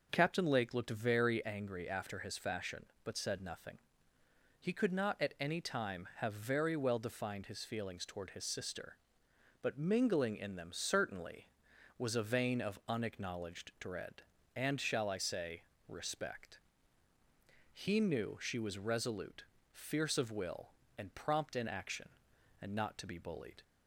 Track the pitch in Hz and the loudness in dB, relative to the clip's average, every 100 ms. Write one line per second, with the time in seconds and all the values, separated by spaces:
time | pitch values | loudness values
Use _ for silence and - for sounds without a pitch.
0 | _ - 175 - 170 131 123 123 113 110 | _ 4 6 6 6 6 6 0 -2 0
1 | 120 117 117 113 113 104 101 92 87 95 | 4 6 6 2 0 -4 -4 -4 -4 -4
2 | - 98 98 - 98 90 - - - _ | -4 -8 -6 -4 -4 -2 -4 -8 -14 _
3 | - - 117 95 92 - - - _ _ | -6 -2 -2 -2 -4 -8 -10 -14 _ _
4 | _ _ _ _ _ _ - - 202 185 | _ _ _ _ _ _ -6 0 2 2
5 | 202 - 147 - 143 170 - 123 104 92 | 0 2 -2 0 -2 -2 -2 -2 -2 -4
6 | 90 - 117 104 110 139 160 160 131 120 | -8 -4 -4 -4 0 2 2 2 4 2
7 | 117 - 107 101 95 107 - 110 98 90 | 0 -4 -4 -4 -6 -8 -4 -4 -4 -6
8 | - 104 92 98 - - - - - - | -8 -6 -8 -6 -4 -4 -4 -8 -12 -16
9 | _ _ _ _ - _ 123 127 160 226 | _ _ _ _ -20 _ -4 0 4 6
10 | 254 170 120 104 101 92 82 - - 196 | 6 6 4 2 -4 -6 -6 -4 2 2
11 | 196 92 - - - _ _ - - - | 2 -2 -6 -10 -16 _ _ -20 -20 -4
12 | 123 117 107 123 123 123 104 101 - 117 | 0 0 4 4 4 2 0 -4 -2 0
13 | 113 - 95 90 85 87 - _ 98 87 | 0 -2 -4 -4 -6 -8 -14 _ -6 -6
14 | - - - _ _ 113 135 143 - 117 | -6 -12 -20 _ _ 0 0 2 2 2
15 | 104 95 - 95 85 85 - _ - - | 2 0 0 0 -4 -6 -12 _ -12 -6
16 | - - 67 - - - _ _ _ _ | -6 -4 -6 -6 -16 -20 _ _ _ _
17 | _ _ _ _ - - - - - 117 | _ _ _ _ -20 -20 -20 -6 2 4
18 | 175 135 101 - - 123 107 98 104 117 | 6 4 2 -2 -2 0 0 -2 0 2
19 | 123 104 80 - - _ _ - - 151 | 0 -2 -6 -10 -18 _ _ -16 -2 0
20 | 156 - 117 104 90 - - - _ - | 2 2 2 0 -2 -4 -10 -20 _ -10
21 | 98 - - 151 151 127 117 95 - - | -10 -4 2 2 2 -2 -2 -4 -4 -8
22 | - - _ _ _ - 98 104 107 - | -8 -20 _ _ _ -10 -4 0 -2 -4
23 | 95 85 87 82 62 - - _ | -8 -6 -6 -6 -8 -14 -20 _